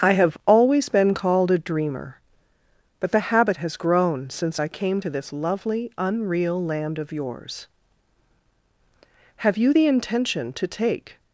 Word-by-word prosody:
I 190 +2 +7
have 175 -5 +3
always 250 +6 +6
been 195 -1 +4
called 185 -1 +1
a 180 - +4
dreamer, 155 -5 -5 0.8
but 185 - -3
the 215 -1 +1
habit 225 -5 +4
has 165 +1 -6
grown 170 -6 0
since 165 0 -4
I 150 0 -2
came 195 +2 -3
to 195 -3 -5
this 140 -2 -7
lovely 200 +9 -4
unreal 180 -3 -2
land 155 -1 -4
of 155 0 -7
yours." 140 -6 -8 1.7
"Have 210 -2 +1
you 250 +6 +4
the 315 +1 +5
intention 240 - -1
to 185 +7 -4
take 225 +6 -4
185 Hz, 150 wpm, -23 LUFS, 155-215 Hz, 1.7 s, I